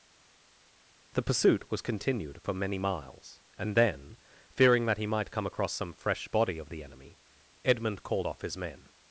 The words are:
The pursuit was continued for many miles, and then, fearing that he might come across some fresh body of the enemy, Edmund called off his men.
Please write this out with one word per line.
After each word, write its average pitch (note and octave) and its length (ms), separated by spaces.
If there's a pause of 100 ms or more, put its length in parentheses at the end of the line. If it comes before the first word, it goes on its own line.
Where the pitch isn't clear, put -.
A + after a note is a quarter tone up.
(1120)
The B2+ 80
pursuit B2+ 480
was A2 100
continued G#2 600
for G2 120
many G2 260
miles, E2 600 (160)
and G#2 200
then, E2+ 400 (340)
fearing B2 360
that A2 120
he G#2+ 80
might G#2+ 240
come G2+ 160
across F#2+ 260
some F2 220
fresh - 320
body G#2 320
of D2+ 120
the D#2 120
enemy, C2+ 360 (460)
Edmund A2+ 380
called F#2+ 260
off D#2 160
his F2 140
men. E2 360 (180)